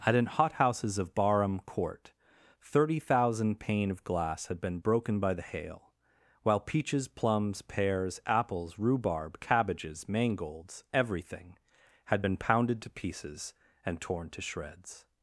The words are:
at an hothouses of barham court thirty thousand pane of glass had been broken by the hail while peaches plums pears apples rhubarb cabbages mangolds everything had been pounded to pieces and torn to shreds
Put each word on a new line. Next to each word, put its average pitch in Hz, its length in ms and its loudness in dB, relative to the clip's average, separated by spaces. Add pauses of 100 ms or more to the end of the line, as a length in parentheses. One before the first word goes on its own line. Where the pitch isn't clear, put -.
at 117 120 4
an 120 100 4
hothouses 123 720 2
of 92 180 -4
barham 101 460 4
court - 540 -6 (480)
thirty 156 400 2
thousand 113 580 2
pane 104 320 0
of 90 140 -6
glass 82 420 -2
had 87 140 -8
been 90 180 -4
broken 110 440 0
by 98 120 2
the 87 100 -4
hail 82 520 -10 (480)
while 107 180 4
peaches 143 480 -2
plums 107 540 0
pears 95 640 0
apples 98 520 -2
rhubarb 104 640 0
cabbages 90 680 0
mangolds 92 840 -4
everything 92 680 -4 (480)
had 101 160 2
been 98 180 0
pounded 117 440 2
to - 80 -14
pieces - 640 -10 (320)
and 87 160 -4
torn 85 280 -6
to - 120 -12
shreds - 640 -12 (160)